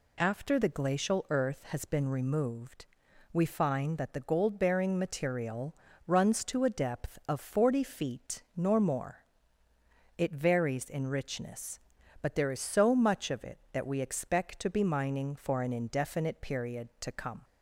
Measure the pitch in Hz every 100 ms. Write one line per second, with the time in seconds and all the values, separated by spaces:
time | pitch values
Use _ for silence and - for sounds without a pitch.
0 | _ - 175 208 - 277 208 147 135 139
1 | - 190 - 143 131 139 - 147 - 151
2 | 135 135 127 156 131 117 120 - - _
3 | _ - - 170 165 - 151 135 143 160
4 | 131 143 - 160 214 202 180 185 190 185
5 | 185 - 135 127 113 113 139 - - -
6 | - 180 202 226 - 254 262 208 131 120
7 | - - - 147 - 208 240 277 262 -
8 | 143 123 - - _ - 180 220 190 131
9 | 95 - _ _ _ _ _ _ _ _
10 | _ - 170 143 165 180 160 131 - 147
11 | 131 139 - - 165 175 - - - _
12 | - - 147 - 139 131 - 208 214 254
13 | 220 190 - 127 - - - 131 131 139
14 | 131 - - 175 - - 190 214 196 143
15 | 135 135 139 143 - 131 123 120 117 139
16 | 143 170 160 - - 135 120 120 120 _
17 | - - 123 110 - _